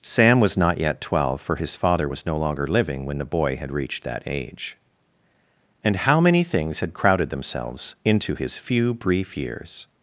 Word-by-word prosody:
Sam 120 +1 +6
was 105 -4 +3
not 90 -1 +3
yet 75 -2 -1
twelve, 70 -2 -1
for - - -3
his - - -3
father 90 -5 +1
was 70 +3 -8
no 80 -2 -1
longer 75 -2 -2
living 70 -1 0
when 70 +1 -5
the 70 - -4
boy 65 +1 -1
had 70 - -9
reached 70 -2 -5
that - - -6
age. 70 -1 -7 1.1
And 105 -3 +2
how 145 - +4
many 175 0 +6
things 80 - -2
had - - -4
crowded 95 -3 +3
themselves 65 -2 -5
into 110 -1 +2
his - - -2
few 120 -1 0
brief 95 -4 -2
years! 65 -4 -7
80 Hz, 185 wpm, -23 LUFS, 70-105 Hz, 1.1 s, Sam